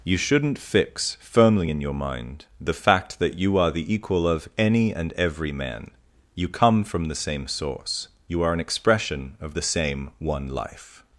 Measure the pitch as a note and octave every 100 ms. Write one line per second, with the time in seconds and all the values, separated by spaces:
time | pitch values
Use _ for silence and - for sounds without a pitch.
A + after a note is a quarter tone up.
0 | F2 F#2 - C#3+ D3 C3+ - G#2 - -
1 | - - - A#2 A2+ G#2 E2 D2 C#2+ C#2
2 | C#2 B1+ A#1+ C#2+ - - E2+ D#2+ G#2 F#2
3 | - - E2+ F2 F#2+ F#2+ E2+ D#2+ D#2+ G#2+
4 | - F2+ E2+ D#2+ - - A2 A#2 A2 -
5 | E2 E2+ F2 D#2 D2+ C#2 C2 A1+ - _
6 | _ _ _ - F2 - A#2 A2 G2+ F2
7 | D#2+ D2 - C#2+ C2 - D2+ - - -
8 | - _ - E2+ E2 E2+ D#2+ - - A2
9 | - D2 C2+ C#2+ D#2 D#2 - E2+ D2+ C#2
10 | C#2 _ D#2 C#2+ C2+ C2 - - - -
11 | _